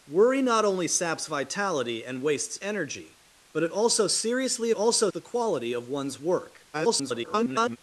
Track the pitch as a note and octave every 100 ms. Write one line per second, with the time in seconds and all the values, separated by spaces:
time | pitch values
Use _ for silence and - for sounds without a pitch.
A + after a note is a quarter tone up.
0 | - D#3 A#3 C4+ B3+ A3+ G#3 F#3 E3 -
1 | E3+ D#3 - D3+ C3+ - G3+ D3+ A#2+ A2+
2 | A#2+ C3 C#3+ C#3 - - G3 G#3 C#3+ -
3 | D#2+ _ _ _ _ D3+ E3 F3+ A3+ A3+
4 | F#3+ - A3 B3+ B3+ - A3+ G3+ A3 A3+
5 | G#3 E3+ - A#3+ A3+ D3+ A#2 A#2+ A#2+ C#3
6 | C3+ A2+ D3+ E3 - - - D3 A3 G#3+
7 | C3+ A#2+ - G#3+ A3+ C3+ A#3 A#3